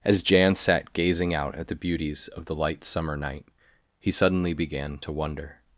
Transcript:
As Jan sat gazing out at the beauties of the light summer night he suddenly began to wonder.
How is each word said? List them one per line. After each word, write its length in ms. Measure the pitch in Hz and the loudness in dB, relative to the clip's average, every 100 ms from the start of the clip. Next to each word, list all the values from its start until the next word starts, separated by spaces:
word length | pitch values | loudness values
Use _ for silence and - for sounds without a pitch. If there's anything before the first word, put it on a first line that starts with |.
As 200 | 104 101 | 4 2
Jan 320 | - 92 95 | 6 6 6
sat 380 | 95 - 82 - | 4 4 2 0
gazing 400 | - 87 85 87 | 0 0 2 0
out 220 | 80 71 | 0 -4
at 120 | 78 - | -6 -8
the 80 | |
beauties 520 | 78 87 82 76 73 - | -6 -4 -2 -4 -6 -8
of 160 | - | -12
the 100 | 80 | -8
light 280 | 78 76 73 | -2 -2 -2
summer 320 | - 90 80 | -4 -2 -2
night 300 | 73 71 71 - _ _ _ _ _ | -4 -6 -8 -16 _ _ _ _ _
he 120 | - | -2
suddenly 420 | - 95 92 87 | 2 2 4 0
began 440 | 78 80 73 71 71 | -2 -4 -4 -6 -8
to 100 | - | -8
wonder. 480 | 76 76 76 73 - _ | -6 -4 -6 -12 -18 _